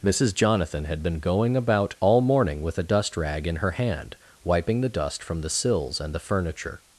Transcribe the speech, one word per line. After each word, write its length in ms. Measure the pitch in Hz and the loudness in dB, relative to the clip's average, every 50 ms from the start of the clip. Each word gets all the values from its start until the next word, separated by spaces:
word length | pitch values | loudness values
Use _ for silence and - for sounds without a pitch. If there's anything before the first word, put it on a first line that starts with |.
| 92 | 2
"Missus 300 | 98 95 - 139 113 92 | 2 2 4 2 0 2
Jonathan 520 | - 110 107 110 101 82 - - 76 76 | 2 2 4 4 2 0 -2 -4 -6 -4
had 180 | 76 80 78 78 | -4 -4 -2 -2
been 160 | 87 82 80 | -2 -2 0
going 360 | 78 92 90 101 113 120 127 | 0 0 2 2 2 2 0
about 380 | 131 120 117 110 101 101 - - _ | 0 2 2 2 2 2 -2 -2 _
all 220 | 92 98 113 123 | 4 6 6 6
morning 420 | 127 127 135 139 117 80 73 73 78 | 6 4 4 4 2 2 0 -2 -4
with 160 | 82 - - | -4 -2 -2
a 40 | 87 | 0
dust 320 | 82 104 104 107 - - | 2 2 2 2 0 -4
rag 300 | - 80 76 78 78 73 | -4 -4 -2 -4 -4 -4
in 120 | 82 82 | -4 -2
her 140 | 85 104 92 | -2 -2 -2
hand, 440 | 85 - 123 117 85 73 57 55 - - - - - _ - | -2 -2 -2 -2 -2 -4 -8 -12 -16 -20 -20 -20 -20 _ 0
wiping 380 | 87 87 85 85 - 113 123 | 2 2 2 2 0 0 0
the 80 | 127 123 | 0 -2
dust 320 | - - 73 71 - - | -2 -2 -4 -4 -4 -8
from 200 | - - 82 82 | -8 -6 -6 -4
the 80 | 78 78 | -4 -2
sills 520 | - - - 123 113 85 71 64 - - | -2 0 0 2 2 0 0 -2 -6 -6
and 140 | 78 76 76 | -6 -6 -6
the 60 | 80 | -8
furniture. 600 | - - 101 95 90 82 76 - - - - - _ _ _ | -4 -2 0 0 0 -2 -4 -6 -10 -10 -12 -12 _ _ _